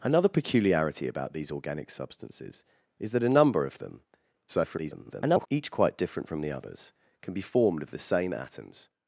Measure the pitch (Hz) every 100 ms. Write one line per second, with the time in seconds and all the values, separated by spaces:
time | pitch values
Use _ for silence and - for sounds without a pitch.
0 | - 160 180 - - 120 101 82 78 -
1 | 64 69 67 78 73 71 71 76 69 -
2 | 65 - - - 50 - _ _ _ _
3 | 107 120 120 139 151 87 69 - 50 -
4 | _ _ _ _ - 87 82 - 78 -
5 | - 98 139 165 - 147 - - 92 -
6 | 87 - - 78 76 67 - 50 - _
7 | _ _ - 92 - 127 110 80 73 -
8 | - 90 92 58 64 - 52 - - _